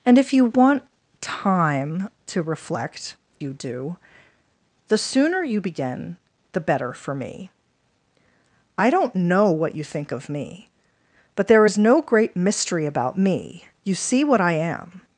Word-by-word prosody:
And 245 0 +8
if 275 0 +3
you 260 -1 +6
want 260 +3 +4 0.4
time 165 0 -1 0.2
to 185 - -3
reflect, 160 -1 -7 0.3
you 140 -2 -8
do, 135 +4 -9 0.9
the 215 - +4
sooner 310 - +1
you 220 -9 -2
begin, 130 - -7 0.4
the - - -2
better - - -2
for 140 - -9
me. 190 - -11 1.3
I - - +4
don't 350 - +1
know 185 +3 +3
what 160 -1 -2
you 155 - -7
think 145 0 -9
of 130 - -9
me; 145 - -10 0.7
but 200 - -1
there 220 -2 +8
is 210 -1 +4
no 235 +9 +6
great 225 -8 +2
mystery 180 -4 0
about 130 +3 -3
me; 185 -2 -2 0.2
you 195 -2 -1
see 255 - +1
what 250 -8 +4
I 175 -1 +3
am. 170 +4 -5
185 Hz, 150 wpm, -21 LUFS, 155-225 Hz, 1.3 s, And